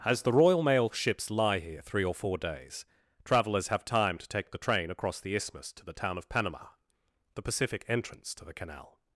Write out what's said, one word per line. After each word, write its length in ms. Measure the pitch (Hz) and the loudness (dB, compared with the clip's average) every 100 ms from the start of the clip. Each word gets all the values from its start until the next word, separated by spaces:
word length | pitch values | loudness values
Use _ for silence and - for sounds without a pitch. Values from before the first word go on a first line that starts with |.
As 200 | 110 123 | 2 2
the 100 | - | 4
Royal 300 | 123 170 180 | 8 8 8
Mail 260 | 147 131 113 | 6 4 4
ships 400 | - - 101 - | 0 -2 -2 -2
lie 300 | 107 107 98 | 2 2 2
here 200 | 82 78 | -2 -12
three 240 | - 104 | -4 0
or 120 | 90 | 0
four 200 | 87 104 | 0 -2
days, 500 | 92 87 71 67 - - _ _ _ | -2 -4 -6 -12 -16 -16 _ _ _
travellers 440 | - 127 110 101 - | 2 2 4 0 0
have 180 | 104 | -4
time 320 | - 117 104 98 | 0 0 2 -2
to 100 | - | -6
take 220 | 104 - | -6 -6
the 80 | - | -6
train 320 | - 104 82 | 0 0 -2
across 300 | 90 98 - | -4 -4 -4
the 160 | 95 | -4
isthmus 360 | 101 - - - | -4 -4 -12 -16
to 120 | - | -16
the 80 | 90 | -16
town 240 | - 98 90 | -6 -6 -6
of 100 | - | -4
Panama, 420 | 120 98 - - _ _ _ _ _ _ | -2 -2 -6 -16 _ _ _ _ _ _
the 80 | - | -10
Pacific 420 | 113 - 131 104 - | -6 -2 -2 -4 -2
entrance 460 | 120 - - - | -4 -4 -14 -14
to 120 | - | -14
the 80 | 85 | -14
canal. 480 | - 82 71 - _ _ | -12 -12 -12 -16 _ _